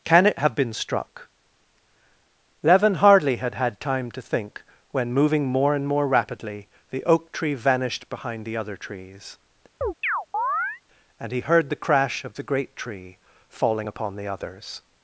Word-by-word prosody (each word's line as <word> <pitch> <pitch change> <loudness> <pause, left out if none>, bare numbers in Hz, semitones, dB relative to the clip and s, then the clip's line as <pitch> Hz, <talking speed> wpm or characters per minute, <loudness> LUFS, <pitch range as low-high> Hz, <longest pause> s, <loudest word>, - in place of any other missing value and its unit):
"Can 170 +3 +7
it 210 - +4
have 150 +2 +2
been 130 -6 0
struck?" - - -5 1.3
Levin 195 +6 +6
hardly 180 -7 +7
had 125 0 -4
had 120 -5 -2
time 130 -3 -2
to 130 - -9
think 105 -3 -5 0.3
when, 120 -2 -2
moving 150 +2 +3
more 135 +3 +2
and 140 0 -3
more 145 0 +1
rapidly, 110 -6 -1 0.2
the 130 - -6
oak 165 -1 +3
tree 155 -3 -2
vanished 130 -1 0
behind 115 -4 -7
the 115 +1 -6
other 105 -3 -6
trees, 95 0 -13 1.8
and - - -8
he 125 -1 -3
heard 165 -1 +3
the 150 - -5
crash 135 -3 +2
of - - -11
the - - -10
great 135 -1 -2
tree 90 -6 -11 0.3
falling 110 -1 -1
upon 105 -1 -6
the 100 0 -8
others. 100 -2 -9
130 Hz, 155 wpm, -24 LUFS, 110-145 Hz, 1.8 s, Can